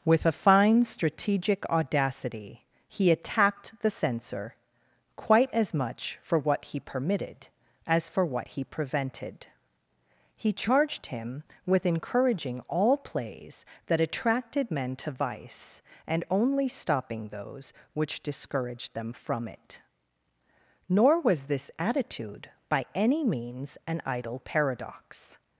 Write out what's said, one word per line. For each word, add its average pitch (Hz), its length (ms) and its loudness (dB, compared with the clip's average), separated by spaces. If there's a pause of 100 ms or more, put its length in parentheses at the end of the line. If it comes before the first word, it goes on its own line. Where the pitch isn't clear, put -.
With 160 220 4
a 165 60 6
fine 208 520 6
strategic 196 840 0
audacity 135 960 -2 (240)
he 180 240 4
attacked - 720 0
the 220 100 2
Censor 117 640 -4 (640)
quite 233 360 4
as 226 220 0
much 127 480 -4
for - 160 2
what 143 280 0
he - 120 -6
permitted 139 720 -4 (360)
as 165 240 2
for 190 160 2
what 127 240 -2
he - 140 -6
prevented. 135 840 -4 (880)
He 214 160 0
charged 277 540 2
him 123 360 -6 (240)
with 185 180 4
encouraging 175 840 0
all 208 280 4
plays 131 720 -8 (220)
that 160 120 2
attracted 233 720 0
men 131 280 -2
to - 140 -6
vice 123 680 -6 (240)
and 165 240 -2
only 269 380 2
stopping 117 640 -2
those 110 420 -12 (220)
which 151 280 -2
discouraged 123 760 -6
them 113 180 -6
from 120 340 -4
it. - 320 -16 (1080)
Nor 262 320 6
was 165 240 2
this 139 340 -4
attitude 175 680 -4 (180)
by 139 160 0 (100)
any 254 300 2
means 127 540 -4 (100)
an 165 180 -2
idle 123 340 -4
paradox. - 1000 -4 (220)